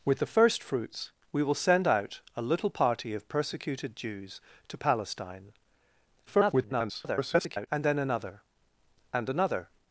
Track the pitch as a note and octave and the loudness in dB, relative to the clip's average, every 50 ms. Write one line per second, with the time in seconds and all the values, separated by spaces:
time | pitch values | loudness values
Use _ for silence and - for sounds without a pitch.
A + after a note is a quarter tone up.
0 | _ C#3+ C#3 - C#3 - - A3 A3+ A#3 - - - - C#3+ A#2+ A2 - - - | _ 0 0 0 0 2 6 6 6 6 4 0 -4 -4 -4 -4 -4 -4 -10 -12
1 | - - _ _ _ _ - C#3+ D3 C3+ D3 - - F#3+ F3+ F3+ F#3+ E3 A#2 G#2 | -14 -14 _ _ _ _ -2 -2 0 0 0 0 4 4 4 6 6 4 4 2
2 | G2+ - - - _ - _ - A#2 B2 D#3+ E3+ - G3 - - D3+ B2 A#2 - | 2 -4 -12 -16 _ -12 _ -6 -2 -2 0 0 0 -4 0 2 2 2 2 0
3 | - A#2 G#2+ G#2 - _ - D3 D3 - - C#3+ - D3 C#3 B2+ - B2+ A2 - | -4 -6 -6 -6 -8 _ -2 -2 -2 -2 -6 -8 -6 -6 -6 -4 -6 -10 -10 -8
4 | - A2+ G#2 G2 G2 F#2+ - - _ - - - _ - - - - D3+ B2+ A2+ | -8 -8 -8 -8 -12 -14 -16 -20 _ -20 -20 -20 _ -16 -14 -2 0 0 0 0
5 | G2+ - - - G2+ F2+ F#2 F#2+ F#2+ G2+ _ _ _ _ _ _ _ _ _ _ | -2 -8 -8 -10 -10 -12 -12 -16 -18 -20 _ _ _ _ _ _ _ _ _ _
6 | _ _ _ _ _ - - G3+ G3+ G#3 - C3 - G#2+ C3 A#2+ A2+ G#2+ - - | _ _ _ _ _ 0 2 4 4 6 4 2 2 2 -2 0 0 -2 -4 -8
7 | - - A2 F#2+ C3 - - E3+ - - - G2+ G#2 _ D3+ D3+ C#3+ D3 D3 D3 | -4 -2 -2 -2 -2 2 2 0 0 2 -6 -6 -4 _ -4 0 2 2 2 2
8 | C#3 C3+ B2 A2+ G#2 F#2+ G2 G2+ _ _ _ _ _ _ _ _ _ _ _ _ | 0 0 -2 -2 -4 -8 -12 -14 _ _ _ _ _ _ _ _ _ _ _ _
9 | _ _ - B2 A2+ A#2+ C3 D#3+ F#3+ E3+ A#2 F#2 F2 _ _ _ _ _ | _ _ -4 -4 -2 -2 0 0 0 0 0 -4 -6 _ _ _ _ _